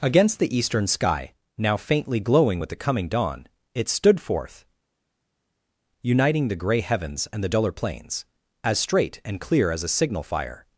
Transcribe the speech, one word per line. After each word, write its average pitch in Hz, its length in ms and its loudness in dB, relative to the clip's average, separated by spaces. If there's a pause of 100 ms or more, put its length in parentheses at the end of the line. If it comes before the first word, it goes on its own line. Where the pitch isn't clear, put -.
Against 170 360 4
the 139 180 0
eastern 110 300 0
sky, 76 460 -2 (260)
now 107 180 0
faintly 135 420 -2
glowing 117 400 4
with 82 120 -4
the - 60 -8
coming 104 340 -2
dawn, 80 380 -4 (260)
it 120 160 -4
stood 202 320 4
forth, - 420 -4 (1400)
uniting 131 460 2
the 101 60 -2
gray 98 260 0
heavens 82 520 -4
and 104 100 -4
the 92 60 -2
duller 110 240 2
plains, - 540 -8 (400)
as 110 160 0
straight 135 440 0
and 101 140 -6
clear 113 320 2
as 82 140 -4
a 82 40 -4
signal 117 360 -2
fire. 67 400 -6 (120)